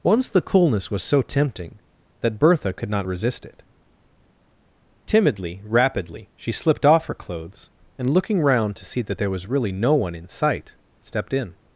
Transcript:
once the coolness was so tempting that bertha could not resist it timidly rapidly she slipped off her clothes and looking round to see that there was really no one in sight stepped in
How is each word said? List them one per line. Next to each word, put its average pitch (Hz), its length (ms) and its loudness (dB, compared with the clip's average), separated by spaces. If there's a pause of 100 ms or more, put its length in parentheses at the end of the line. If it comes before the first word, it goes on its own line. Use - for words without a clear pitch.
once 226 260 2
the 185 120 4
coolness 156 500 2
was 101 120 -2
so 143 180 2
tempting 131 580 -2 (420)
that 110 180 -2
bertha 156 340 4
could 104 160 -6
not 101 180 -2
resist 92 400 -4
it - 180 -20 (1400)
timidly 101 560 2
rapidly 107 720 0
she - 160 -8
slipped - 340 0
off 156 220 4
her 139 80 -6
clothes - 560 -10 (260)
and 127 140 -2
looking 185 300 0
round 117 360 2
to - 80 -16
see - 180 -4
that 101 160 -4
there 101 140 -2
was 92 160 -4
really 117 260 -2
no 113 220 2
one 92 200 -2
in 85 140 -14
sight 123 480 -4 (240)
stepped - 320 -6
in 117 240 -4 (180)